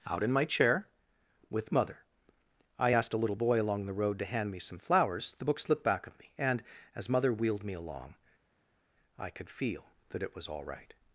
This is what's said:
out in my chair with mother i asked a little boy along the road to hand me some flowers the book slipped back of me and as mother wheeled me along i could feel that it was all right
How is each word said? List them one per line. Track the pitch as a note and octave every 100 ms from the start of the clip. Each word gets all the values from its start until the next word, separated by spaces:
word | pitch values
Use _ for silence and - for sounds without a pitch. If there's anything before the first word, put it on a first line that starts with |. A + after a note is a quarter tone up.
out | - F2
in | A2
my | C3+
chair | D3 - A#2+ D#3 - _ _ _ _ _ _
with | G#2+ -
mother | C#3+ - - _ _ _ _ _ _ _ -
i | B2
asked | A#2+ -
a | A2+
little | A2
boy | G2+ A#2 A#2
along | G#2+ G#2
the | G2
road | G2 G#2 G2
to |
hand | F#2+ A#2+ G#2
me | F#2
some | - F2+
flowers | - F3+ A#2+ F2+ - -
the |
book | C#3 D3
slipped | - D3+
back | A2+ G2 -
of | -
me | - -
and | C3+ B2 - - -
as | - A2
mother | B2+ C3
wheeled | A2 A2+ G#2
me | G2+
along | F2+ E2 C#2 C2 - _ _ _ _ _ _ _ _ _ -
i | F#2+
could | - -
feel | - C3 D#2 - _ _
that | F#2
it | F#2+
was | F2+ D#2+
all | D2+
right | C#2+ C2+ - - _